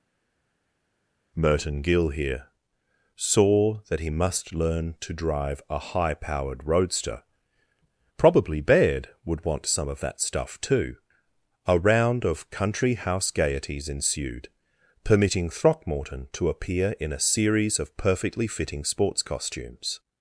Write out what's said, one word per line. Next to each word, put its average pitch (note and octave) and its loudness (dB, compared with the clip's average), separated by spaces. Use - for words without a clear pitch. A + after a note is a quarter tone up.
Merton D2+ 2
Gill E2+ 4
here C#2+ -4
saw G#2 4
that D#2 -2
he D#2+ -4
must E2+ -2
learn E2 -2
to - -8
drive D2 -2
a D2+ -4
high E2 -2
powered C#2 -6
roadster. E2+ 0
Probably - 4
Baird D2+ 4
would E2 -4
want D2+ -2
some - -2
of C#2+ -6
that - -6
stuff, - -4
too. D2 0
A F2+ 4
round A#2 4
of E2 -2
country G#2+ 0
house F#2 -2
gaieties C#2+ -2
ensued, C#2+ -6
permitting G2+ 4
Throckmorton C#2+ -2
to F2 0
appear F#2 -2
in D2+ -4
a C#2 -8
series G#2+ 0
of - -8
perfectly G#2 -2
fitting D2+ -6
sports - 0
costumes. - -8